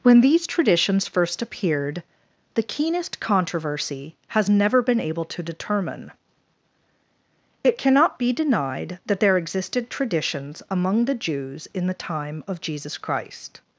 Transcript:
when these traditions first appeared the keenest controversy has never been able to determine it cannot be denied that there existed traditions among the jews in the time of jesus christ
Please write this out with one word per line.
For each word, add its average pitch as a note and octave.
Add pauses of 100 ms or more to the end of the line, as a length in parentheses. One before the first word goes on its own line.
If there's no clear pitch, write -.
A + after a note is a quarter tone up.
when A#3+
these D4
traditions G3
first F3
appeared D3+ (540)
the A3
keenest E4
controversy D#3 (140)
has G#3
never G#3
been A#3+
able D#3+
to -
determine E3 (1500)
it A#3+
cannot C#4
be B3
denied E3
that G3+
there G3
existed F#3+
traditions D3+
among F#3+
the C4+
jews C#3+
in F3+
the F#3
time D3+
of F3+
jesus D3+
christ - (180)